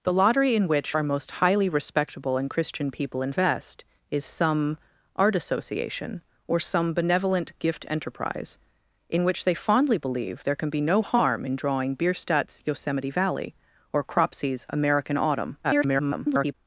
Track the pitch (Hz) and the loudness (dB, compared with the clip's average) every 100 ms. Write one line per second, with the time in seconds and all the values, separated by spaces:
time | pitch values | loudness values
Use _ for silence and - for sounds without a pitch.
0 | - 185 196 247 269 220 185 147 - 156 | 2 4 6 6 4 4 4 2 2 0
1 | 147 143 - - 180 202 196 151 - 156 | 0 0 -4 0 2 4 2 0 0 -2
2 | 147 - 135 131 135 - 160 - 143 - | -2 -4 -2 0 0 -2 -4 -4 -4 -4
3 | 139 131 135 139 185 131 - - - _ | -6 -2 -2 0 2 0 -6 -18 -20 _
4 | _ 147 - - 160 156 147 156 _ _ | _ -6 -6 0 2 2 0 -4 _ _
5 | _ - 202 190 - 127 - 104 55 - | _ 2 2 2 -2 -4 -2 -4 -4 -6
6 | - 170 _ _ - 170 - 175 170 160 | -8 -10 _ _ -2 -2 0 0 0 0
7 | 170 180 190 185 - - 160 - - 156 | 2 2 2 0 -4 -2 -4 -2 -6 -6
8 | - - - - - - _ _ _ _ | -6 -6 -6 -6 -8 -12 _ _ _ _
9 | _ 170 175 180 - 170 - 220 285 165 | _ 0 2 2 -2 0 2 2 4 2
10 | 131 123 98 135 - 143 151 147 147 202 | 0 -4 -4 -4 -2 -2 -2 0 2 2
11 | 214 240 143 110 131 131 143 135 131 131 | 2 2 2 0 -2 -2 0 0 -2 0
12 | 175 180 - 156 - - - 143 - 139 | -2 -2 0 0 0 -6 -6 -4 -4 -4
13 | 135 180 190 139 - _ _ _ _ 143 | -2 0 0 -2 -6 _ _ _ _ -4
14 | - - 160 - 139 127 - 151 147 147 | 0 0 0 0 -4 -4 -4 0 2 2
15 | - 147 151 135 78 - - 285 139 135 | 0 0 0 0 -4 -4 0 2 2 0
16 | 143 - 285 269 139 - | 0 -2 0 0 0 -4